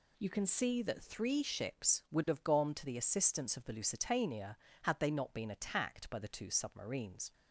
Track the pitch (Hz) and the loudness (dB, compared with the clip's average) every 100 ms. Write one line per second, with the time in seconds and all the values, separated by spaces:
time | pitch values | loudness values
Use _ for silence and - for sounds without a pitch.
0 | _ _ 196 208 196 - 247 247 214 - | _ _ -2 0 0 2 2 2 -2 -4
1 | - - 233 294 277 - 110 - - - | -6 -2 0 2 0 -2 -4 2 4 4
2 | _ 156 160 143 - 147 147 147 139 120 | _ 2 2 0 6 6 6 0 -4 -2
3 | - 196 - - 127 - - 110 101 117 | 0 2 2 0 -4 -6 -6 -4 -4 -2
4 | - 247 208 110 98 110 - - - 156 | 0 0 0 -2 -6 -12 -18 -4 -2 2
5 | 147 151 131 113 110 101 - 190 120 - | 2 0 -2 -4 -6 -6 -4 -2 -2 -8
6 | - 113 101 - 95 - - 101 101 135 | -8 -6 -6 -8 -4 -2 -2 -8 -6 -6
7 | 104 90 - _ _ | -6 -10 -12 _ _